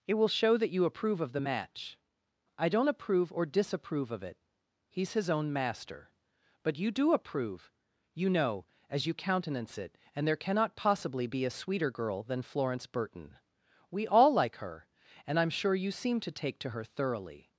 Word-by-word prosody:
"It 205 Hz, -, +3 dB
will 220 Hz, 0 st, +5 dB
show 225 Hz, +2 st, +5 dB
that 230 Hz, -, +1 dB
you 180 Hz, -1 st, +3 dB
approve 210 Hz, +3 st, -1 dB
of 150 Hz, -6 st, -2 dB
the 145 Hz, -, -2 dB
match." 140 Hz, -2 st, -4 dB, 0.6 s
"I 165 Hz, +2 st, +2 dB
don't 230 Hz, +8 st, +4 dB
approve 185 Hz, -, +1 dB
or 170 Hz, 0 st, 0 dB
disapprove 160 Hz, -, -1 dB
of 110 Hz, -4 st, -6 dB
it. 90 Hz, -3 st, -11 dB, 0.5 s
He's 185 Hz, +1 st, -4 dB
his 215 Hz, -5 st, 0 dB
own 150 Hz, -2 st, +1 dB
master." 130 Hz, -5 st, -4 dB, 0.5 s
"But 155 Hz, -2 st, 0 dB
you 200 Hz, +7 st, 0 dB
do 275 Hz, +8 st, +4 dB
approve, 115 Hz, -, -2 dB, 0.4 s
you 185 Hz, +4 st, 0 dB
know, 135 Hz, -, +1 dB, 0.2 s
as 140 Hz, -1 st, -1 dB
you 165 Hz, -, 0 dB
countenance 160 Hz, -, -2 dB
it; -, -, -9 dB, 0.2 s
and 145 Hz, +1 st, -1 dB
there 155 Hz, 0 st, +3 dB
cannot 215 Hz, +3 st, +1 dB
possibly 135 Hz, -, +1 dB
be 130 Hz, +2 st, -3 dB
a 125 Hz, -, 0 dB
sweeter 180 Hz, -1 st, -2 dB
girl 110 Hz, -4 st, -4 dB
than 125 Hz, +2 st, -4 dB
Florence 125 Hz, -2 st, -2 dB
Burton. 90 Hz, -11 st, -7 dB, 0.5 s
We 210 Hz, +4 st, -2 dB
all 245 Hz, +8 st, +9 dB
like -, -, +2 dB
her, -, -, -11 dB, 0.4 s
and 145 Hz, +3 st, 0 dB
I'm 165 Hz, 0 st, +4 dB
sure 190 Hz, +4 st, +2 dB
you 190 Hz, +1 st, -1 dB
seem 240 Hz, +3 st, -1 dB
to 175 Hz, -, -5 dB
take 145 Hz, -4 st, -5 dB
to 135 Hz, -, -5 dB
her 115 Hz, -2 st, -7 dB
thoroughly." 115 Hz, -, -5 dB
155 Hz, 190 wpm, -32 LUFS, 125-195 Hz, 0.6 s, all